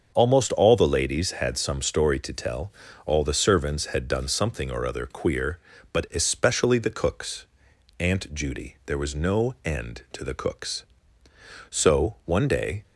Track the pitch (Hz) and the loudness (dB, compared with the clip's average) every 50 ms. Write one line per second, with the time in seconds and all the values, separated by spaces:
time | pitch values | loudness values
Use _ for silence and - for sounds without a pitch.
0 | _ _ _ - 120 123 131 135 113 - - - 92 107 120 101 90 71 69 67 | _ _ _ 4 6 6 6 4 4 2 2 6 8 8 8 8 6 4 4 2
1 | 67 64 67 76 87 - - - 69 62 62 - - - 71 67 65 - - 80 | 0 0 0 -2 -2 -2 -4 -4 -6 -4 -4 -4 -4 -4 -4 -4 -4 -2 0 2
2 | 78 76 71 67 - - 65 - - - 58 64 87 104 _ - - - - - | 2 2 2 0 -4 -8 -10 -8 -8 -6 -6 -6 -10 -10 _ -20 -20 -20 -20 -12
3 | - - 76 78 73 - 78 - - 110 101 87 71 73 73 76 - - - 69 | -2 0 2 2 2 2 0 2 4 4 4 4 2 0 -4 -4 -6 -4 -4 -6
4 | 64 64 65 65 65 69 - - 104 113 - - 71 64 60 60 62 62 58 58 | -2 -2 -4 -4 -2 -4 -2 -2 -2 -2 -2 -6 -6 -6 -4 -4 -4 -4 -4 -6
5 | 62 - - - - 90 69 62 65 69 90 - _ - - - - _ - 85 | -8 -10 -10 -2 -2 -2 0 0 -4 -4 -6 -8 _ -20 -20 -20 -20 _ -4 -4
6 | 90 - - - - - - - - 123 120 - - 123 123 120 110 113 - - | -4 -2 -4 -2 -2 -2 0 2 0 0 2 2 2 2 2 2 2 -2 -4 -2
7 | - - - _ - - - - - _ _ _ _ _ _ _ _ _ _ - | -2 -2 -2 _ -12 -12 -12 -14 -16 _ _ _ _ _ _ _ _ _ _ -2
8 | 85 90 95 101 - - 76 73 73 69 67 - - - - _ _ - 73 71 | 0 0 0 -2 -4 -8 -8 -6 -6 -6 -6 -8 -10 -14 -16 _ _ -6 -4 -4
9 | 71 71 69 73 78 92 98 110 117 131 127 _ _ 80 76 62 57 58 57 - | -4 -4 -4 -2 -2 0 2 0 0 -2 -4 _ _ -4 -4 -4 -6 -10 -12 -14
10 | - _ - - 65 65 64 - - - - _ - - - - - _ _ _ | -16 _ -14 -10 -10 -10 -8 -4 -6 -6 -6 _ -10 -10 -10 -10 -12 _ _ _
11 | _ _ _ _ _ _ _ _ - - - - - - - - - 98 73 69 | _ _ _ _ _ _ _ _ -20 -20 -20 -20 -20 -8 -4 2 4 4 4 4
12 | 78 113 - _ _ - 85 101 151 139 - 62 53 53 - 107 - _ _ | 0 -2 -4 _ _ -2 0 0 2 0 0 -2 -2 -6 -6 -8 -12 _ _